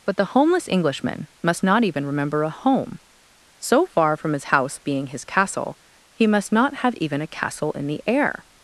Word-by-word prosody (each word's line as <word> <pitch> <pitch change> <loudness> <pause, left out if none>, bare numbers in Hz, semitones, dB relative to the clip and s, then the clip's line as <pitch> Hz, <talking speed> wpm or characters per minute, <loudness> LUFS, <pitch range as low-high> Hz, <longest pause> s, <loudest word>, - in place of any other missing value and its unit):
But 200 -2 -2
the 200 - +3
homeless 320 - +3
Englishman 155 -5 -2
must 170 +3 0
not 195 +5 +5
even 145 -8 -1
remember 145 +2 -1
a 155 - -1
home. 265 +10 -1 0.6
So 280 +10 +3
far 155 - +2
from 155 0 -4
his 140 - -5
house 140 0 +1
being 140 -1 -4
his 135 0 -11
castle, 190 0 -1 0.4
he 225 -2 +3
must 210 -1 +2
not 260 +6 +3
have 250 -3 0
even 150 -2 -3
a 155 - -6
castle 150 -2 -4
in 145 - -6
the 150 +1 -5
air. 265 +7 0
170 Hz, 195 wpm, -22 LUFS, 145-225 Hz, 0.6 s, not